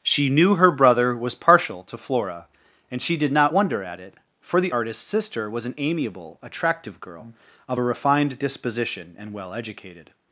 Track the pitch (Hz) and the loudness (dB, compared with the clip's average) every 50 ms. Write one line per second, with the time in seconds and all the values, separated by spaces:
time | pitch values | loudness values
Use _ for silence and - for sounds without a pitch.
0 | _ - - - 143 135 135 151 170 196 208 165 185 180 151 131 139 127 120 117 | _ 0 0 2 2 2 4 4 6 6 6 6 4 4 6 6 6 6 8 6
1 | 120 127 123 120 120 123 - - - - 175 170 - - 101 90 92 - - 117 | 4 2 0 -2 -4 -6 -6 0 6 6 6 6 4 -2 -8 -12 -12 -14 -14 -14
2 | - - 135 120 107 92 85 85 - _ _ _ _ _ _ _ _ _ 127 123 | -6 -2 -2 -2 -2 -2 -8 -10 -14 _ _ _ _ _ _ _ _ _ -8 -6
3 | - - 170 147 151 139 139 151 143 147 151 190 208 175 127 104 95 90 87 87 | -2 -2 0 0 0 2 4 4 2 4 4 2 2 2 -2 -4 -6 -8 -12 -12
4 | 92 98 _ _ _ _ _ _ _ - - 185 180 185 135 120 113 113 113 - | -14 -18 _ _ _ _ _ _ _ 0 0 0 0 2 0 -2 -2 -2 -6 -8
5 | - - - 220 - - - 117 107 107 110 117 110 123 127 - 143 151 170 165 | -6 -2 -2 -2 -2 -2 -6 -6 -6 -4 -6 -6 -6 -6 -6 -4 -4 -2 -2 -2
6 | 135 110 90 92 85 80 82 _ - - - - - 165 160 - - 110 90 80 | -4 -6 -6 -10 -16 -16 -18 _ -18 -14 -8 -2 -2 -2 -2 -4 -8 -16 -14 -14
7 | - 92 85 85 110 117 113 _ _ _ _ _ _ - 127 120 123 123 120 - | -18 -16 -16 -16 -18 -18 -20 _ _ _ _ _ _ -4 -2 0 0 0 -2 0
8 | - 143 143 147 147 143 131 - 143 135 - - - 123 104 117 117 - - 95 | 2 2 4 4 2 0 -2 -4 -4 -4 -4 -4 -6 -4 -2 -2 -4 -4 -4 -8
9 | 85 87 87 98 104 107 104 104 95 90 92 117 113 113 101 - - 95 87 85 | -12 -16 -16 -16 -14 -12 -10 -10 -10 -8 -10 -8 -8 -10 -12 -14 -18 -18 -20 -20
10 | 78 - _ _ _ _ | -20 -20 _ _ _ _